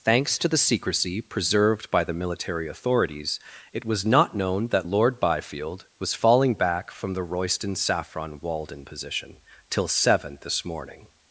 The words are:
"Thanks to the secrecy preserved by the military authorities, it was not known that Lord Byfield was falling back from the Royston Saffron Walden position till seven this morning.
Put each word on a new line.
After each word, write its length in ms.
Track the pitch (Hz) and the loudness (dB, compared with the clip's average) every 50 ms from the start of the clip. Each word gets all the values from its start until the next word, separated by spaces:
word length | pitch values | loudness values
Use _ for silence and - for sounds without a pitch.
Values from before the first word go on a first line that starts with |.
| _ | _
"Thanks 360 | 113 113 123 143 - - - | 4 2 4 2 0 -2 0
to 80 | - | 0
the 100 | 160 160 | 2 2
secrecy 640 | 151 - - 120 98 - 95 90 - - 92 90 104 | 2 2 2 2 0 0 -2 -2 -2 -2 -2 -4 -4
preserved 680 | - _ - 101 87 - 104 104 104 107 110 107 - - | -6 _ -4 -2 0 2 4 4 4 4 4 0 -2 2
by 120 | - 90 85 | 2 2 2
the 100 | 85 82 | 2 -2
military 540 | 85 90 90 87 - - - 85 82 82 | -2 -2 -4 -4 -4 -4 -6 -4 -4 -4
authorities, 720 | 76 73 - - 123 127 120 95 76 76 73 73 71 - - - - - - - - | -6 -8 -6 -2 2 2 2 2 0 -2 -8 -6 -6 -8 -8 -10 -18 -20 -20 -20 -10
it 140 | - 113 - | -10 -8 -2
was 180 | 113 110 98 98 | -2 -2 0 2
not 320 | 107 120 143 170 - - | 4 6 6 4 4 0
known 340 | 101 95 92 92 98 113 117 | -2 0 0 0 0 0 2
that 180 | - 95 87 | 0 0 0
Lord 340 | 85 95 104 113 127 123 - | 2 2 4 4 4 2 2
Byfield 680 | - 85 80 76 - - - 71 73 80 90 92 - _ _ _ | 2 2 2 0 -2 -8 -10 -8 -6 -8 -8 -10 -14 _ _ _
was 140 | 95 - - | -6 -6 -4
falling 400 | - - 113 120 127 135 131 110 | 2 6 6 6 6 6 2 2
back 360 | 98 95 90 85 87 90 - | 2 0 0 0 -2 -6 -10
from 260 | - - - 98 92 | -12 -8 -6 -4 -4
the 80 | 92 90 | -4 -4
Royston 520 | 82 87 90 92 90 - - - 101 98 | -4 -2 -2 -2 -2 -2 -4 -2 -4 -4
Saffron 640 | - - - 95 85 82 - - 80 78 78 76 71 | -2 -2 -2 -2 -2 -4 -6 -8 -8 -8 -8 -10 -8
Walden 460 | 82 85 82 78 78 - - 71 | -6 -6 -4 -4 -6 -8 -12 -14
position 580 | 69 - - 71 71 71 - - - - - - _ - - - _ _ | -14 -14 -14 -12 -10 -6 -6 -8 -8 -10 -20 -20 _ -20 -20 -20 _ _
till 180 | - 107 92 82 | -2 -2 0 0
seven 480 | - - - 127 107 92 - 73 69 - | 0 2 4 4 4 4 2 -6 -12 -10
this 240 | - 82 - - - | -8 -6 -6 -4 -4
morning. 400 | 90 82 78 69 67 - - - - _ _ _ _ | -6 -8 -6 -8 -10 -14 -20 -20 -20 _ _ _ _